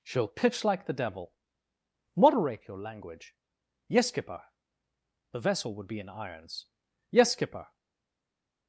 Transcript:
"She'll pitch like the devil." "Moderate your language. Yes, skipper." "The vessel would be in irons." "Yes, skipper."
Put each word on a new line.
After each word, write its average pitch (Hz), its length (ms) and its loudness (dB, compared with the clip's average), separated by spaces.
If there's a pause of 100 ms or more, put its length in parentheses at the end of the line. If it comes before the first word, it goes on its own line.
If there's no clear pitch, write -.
"She'll 113 240 -2
pitch - 380 0
like 196 220 0
the 151 80 -4
devil." 107 400 -6 (800)
"Moderate 180 540 4
your 98 100 -10
language. 101 560 -12 (540)
Yes, 226 180 4
skipper." - 380 -8 (840)
"The 123 80 -8
vessel 123 360 -4
would 101 120 -12
be 107 120 -8
in 95 80 -12
irons." 92 600 -12 (440)
"Yes, 233 220 6
skipper." - 400 -6 (960)